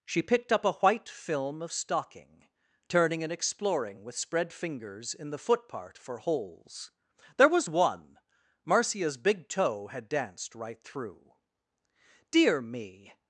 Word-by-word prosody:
She 170 - 0
picked 240 +7 +1
up 215 -1 +3
a 195 - +4
white 200 +5 +3
film 145 -1 -5
of 170 -1 -8
stocking, 80 +4 -5 0.4
turning 165 -2 +3
and 160 - -4
exploring 170 - -2
with 120 +1 -13
spread 170 0 -2
fingers 115 - -7
in 150 -1 -11
the 145 - -7
foot 235 0 +1
part - - -12
for - - -11
holes. - - -5 0.5
There 275 +3 +10
was 350 -2 +2
one! 95 - 0 0.5
Marcia's 205 - +2
big 175 - 0
toe 145 - -1
had 125 -4 -11
danced 125 -12 -4
right 115 0 -11
through. - - -12 1.0
"Dear 330 - +6
me!" 110 -5 -12
160 Hz, 145 wpm, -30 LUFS, 115-195 Hz, 1.0 s, There